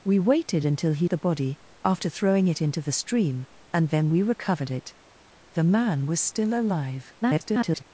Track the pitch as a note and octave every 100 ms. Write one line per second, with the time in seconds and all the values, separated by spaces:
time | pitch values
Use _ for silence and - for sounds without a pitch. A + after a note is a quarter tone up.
0 | G3 G3 F#3 D4+ - E3 C#3+ D3 E3 D3
1 | F3 E3 F3+ D#3 C3+ D3 - - F#3+ F#3
2 | E3+ - G3 G3 F#3 D#3+ D3+ D3+ D3 C#3
3 | - A#3+ E3 B2+ C3 - - E3+ D#3 D#3
4 | D#3 E3 G#3 A#3+ - F3 C3 B2+ - -
5 | - - - - - - E3 G#3+ A#3+ C#3+
6 | C3+ E3 - - G#3+ A#3 A3 F3 C3+ C3
7 | - - A#3+ C#4 - A3 A3+ D#3+ -